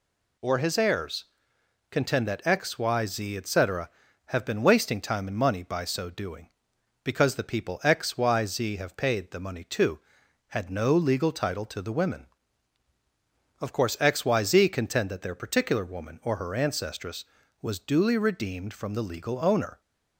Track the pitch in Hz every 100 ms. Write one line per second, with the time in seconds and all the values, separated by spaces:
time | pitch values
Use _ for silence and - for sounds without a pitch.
0 | _ _ _ _ 123 127 165 165 220 113
1 | 76 - - _ _ _ _ _ _ 151
2 | 131 139 107 98 - 190 - - 117 117
3 | 107 101 104 101 - 175 117 90 85 _
4 | _ _ - 123 - 107 135 233 - 110
5 | - 107 95 101 135 95 90 90 87 -
6 | 90 85 98 78 80 _ _ _ _ _
7 | - - 139 - - 113 - 90 147 160
8 | - - 120 113 107 - 113 101 95 -
9 | 135 110 85 90 95 87 82 - 151 78
10 | _ _ _ _ _ - 90 98 117 165
11 | 151 131 156 - 98 92 107 104 98 120
12 | 185 76 69 _ _ _ _ _ _ _
13 | _ _ _ _ _ _ 143 - 120 -
14 | 147 - 127 117 101 185 196 - 113 127
15 | 98 95 90 87 - 254 247 120 90 90
16 | 85 87 120 104 87 110 147 - 78 -
17 | 90 - - _ _ _ 117 98 - 143
18 | 214 233 214 190 101 90 101 - 104 107
19 | 104 85 87 127 170 208 98 - _ _
20 | _